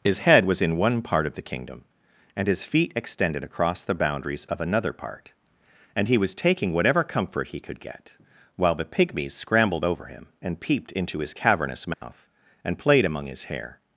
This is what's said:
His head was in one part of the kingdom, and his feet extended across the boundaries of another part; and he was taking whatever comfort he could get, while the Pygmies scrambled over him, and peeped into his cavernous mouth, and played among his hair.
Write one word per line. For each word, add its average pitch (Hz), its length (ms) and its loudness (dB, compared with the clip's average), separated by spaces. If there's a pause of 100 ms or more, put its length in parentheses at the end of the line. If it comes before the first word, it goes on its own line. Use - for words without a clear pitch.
His 98 180 2
head 139 260 8
was 92 160 2
in 82 160 2
one 113 260 2
part 78 240 0
of 71 80 -6
the - 120 -12
kingdom, 64 360 -12 (520)
and 101 120 0
his 95 160 0
feet - 320 0
extended 82 480 -2
across 85 400 -2
the 98 120 -2
boundaries 73 500 -2
of - 140 -4
another 92 340 -2
part; - 360 -14 (680)
and 104 120 0
he 120 100 4
was 98 180 2
taking 170 380 0
whatever 120 320 2
comfort 92 440 -4
he 73 120 -10
could - 220 -12
get, - 340 -16 (400)
while 87 180 4
the 78 140 -4
Pygmies 73 460 -2
scrambled 98 500 2
over 87 220 -2
him, - 220 -18 (120)
and 85 180 -4
peeped - 340 -2
into 87 260 -4
his 73 160 -4
cavernous 78 560 0
mouth, - 400 -12 (360)
and 87 140 -2
played 143 280 4
among 76 200 -4
his 67 200 -10
hair. 62 340 -10 (160)